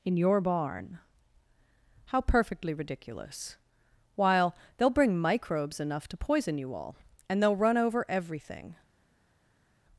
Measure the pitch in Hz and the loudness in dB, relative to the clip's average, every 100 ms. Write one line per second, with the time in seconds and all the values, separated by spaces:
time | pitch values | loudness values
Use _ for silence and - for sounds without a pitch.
0 | 190 175 180 202 185 175 147 90 95 175 | 0 2 4 2 2 -2 -2 -8 -14 -18
1 | _ _ _ _ _ _ _ _ _ - | _ _ _ _ _ _ _ _ _ -20
2 | - 262 - 240 220 190 165 151 151 135 | -4 0 4 2 2 -4 -6 -6 -8 -10
3 | - 104 55 - - - _ _ _ _ | -12 -14 -14 -14 -14 -16 _ _ _ _
4 | _ - 190 185 175 - - - 262 254 | _ 0 4 4 2 -2 -20 2 2 6
5 | 269 175 165 233 - 156 147 - 147 147 | 4 4 2 0 -2 -4 -4 -6 -6 -6
6 | - 175 - 302 202 151 131 101 - - | -8 -10 -2 0 0 -6 -6 -8 -10 -14
7 | - - - 190 208 196 220 233 233 233 | -20 -20 -4 2 2 4 2 4 2 0
8 | - 190 170 156 - - - 170 _ _ | -2 -4 -4 -12 -10 -16 -16 -20 _ _
9 | _ _ _ _ _ _ _ _ _ | _ _ _ _ _ _ _ _ _